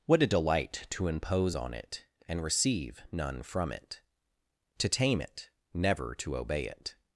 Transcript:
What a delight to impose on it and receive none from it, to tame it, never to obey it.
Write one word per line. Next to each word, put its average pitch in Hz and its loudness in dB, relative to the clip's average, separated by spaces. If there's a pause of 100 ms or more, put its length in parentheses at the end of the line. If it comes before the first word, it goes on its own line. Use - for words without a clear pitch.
What 160 8
a 131 6
delight 80 2
to 92 0
impose 90 2
on 62 -4
it - -12 (220)
and 85 -4
receive 80 -2 (100)
none 69 -4
from 87 -2
it, - -12 (800)
to 104 0
tame 127 2
it, - -12 (220)
never 87 0
to - -6
obey 67 -2
it. - -12 (200)